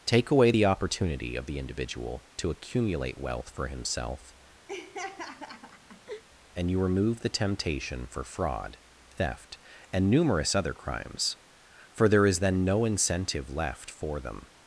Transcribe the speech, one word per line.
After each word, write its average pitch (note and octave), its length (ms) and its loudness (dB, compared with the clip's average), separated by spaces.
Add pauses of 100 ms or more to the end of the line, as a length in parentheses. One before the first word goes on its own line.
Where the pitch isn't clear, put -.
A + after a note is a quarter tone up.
Take B2 260 4
away B2+ 200 8
the A2 160 6
opportunity E2 680 0
of B1 100 -6
the C#2+ 140 -6
individual B1 680 -8 (100)
to E2+ 140 -2
accumulate D#2 680 -2
wealth B1 340 -6
for - 160 -6
himself, B1 680 -8 (2250)
and F2+ 160 -2
you F#2 80 0
remove G2 420 2
the A2 80 -4
temptation D2+ 760 -4
for C2+ 180 -8
fraud, A1 540 -6 (360)
theft - 440 -6 (340)
and F#2+ 160 4
numerous A#2 460 4
other F#2 180 0
crimes, - 640 -6 (560)
for A2 160 4
there G2+ 160 8
is F#2+ 140 4
then F#2 260 2
no G#2 220 2
incentive F2+ 640 -2
left C#2+ 400 -6
for D2+ 300 -6
them. G#1 320 -12 (140)